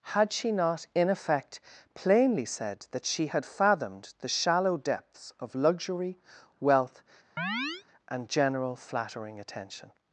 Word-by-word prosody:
Had 210 0 +2
she 230 +2 0
not 165 -4 0
in 175 +2 +4
effect 160 -7 -1 0.3
plainly 220 - +4
said 105 -2 -6
that 125 - -6
she 160 - +1
had 150 -2 -2
fathomed 140 - +1
the 130 - -8
shallow 175 +6 +3
depths 140 - -6
of - - -11
luxury, 180 +5 0 0.4
wealth, 135 -2 +3 1.1
and 125 -3 -7
general 135 -3 +1
flattering 110 -3 -7
attention? 100 -1 -13
150 Hz, 125 wpm, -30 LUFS, 125-180 Hz, 1.1 s, in